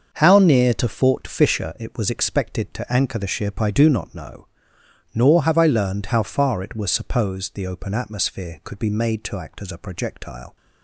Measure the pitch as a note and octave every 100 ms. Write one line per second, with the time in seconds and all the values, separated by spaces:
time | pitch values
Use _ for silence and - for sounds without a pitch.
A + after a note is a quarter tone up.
0 | _ - F3 G3+ F#3 B2+ B2 A#2 A#2 -
1 | C3 C3 - - D3+ - E2 - A2+ -
2 | A2+ A#2+ - - - - G2+ - - B2
3 | C3+ G#2+ G2 - G2+ - G#2+ G2+ D#3 A2+
4 | - E2+ C#2+ A1+ _ _ _ _ _ _
5 | _ A2+ C3 E3 C#3+ D#3 E3 A2+ G2 G2+
6 | - A#2 G#2+ - C#3+ G2 G2 A2 G2+ -
7 | - B2+ G2+ F#2+ - - F#2 F2+ G2+ G#2+
8 | A#2+ G#2 - - F2 E2 - G2+ G#2+ G#2+
9 | A#2 A2 - G2 E2 - F#2+ F2 - F2
10 | A#2 - - B1 - _ _ _